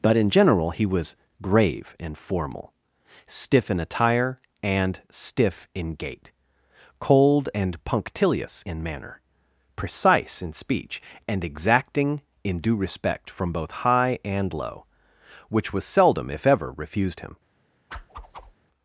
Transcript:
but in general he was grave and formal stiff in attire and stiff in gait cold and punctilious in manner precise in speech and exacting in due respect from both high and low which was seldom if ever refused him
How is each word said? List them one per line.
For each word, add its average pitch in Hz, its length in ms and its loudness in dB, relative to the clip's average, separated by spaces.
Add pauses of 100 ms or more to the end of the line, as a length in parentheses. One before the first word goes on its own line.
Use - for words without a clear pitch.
but 110 160 4
in 107 120 2
general 98 420 4
he 107 140 0
was 90 300 -2 (260)
grave 92 580 2
and 80 180 -10
formal 76 560 -6 (540)
stiff - 420 0
in 92 100 0
attire 120 600 0 (240)
and 95 360 0 (100)
stiff - 680 -2
in 82 180 -6
gait - 380 -12 (680)
cold 143 540 4
and 92 300 -2
punctilious - 840 -2
in 82 160 -6
manner - 400 -10 (540)
precise - 680 0
in 82 120 -8
speech - 500 -6 (240)
and 95 160 -2
exacting 117 760 0 (240)
in 90 160 -2
due 110 160 0
respect - 520 -4
from 90 220 -4
both 80 320 -6
high 123 400 2
and 98 300 -2
low 64 340 -8 (640)
which 107 240 0
was 98 120 -2
seldom 92 460 4
if 76 160 -2
ever 87 240 2
refused 82 480 -4
him - 160 -14 (1500)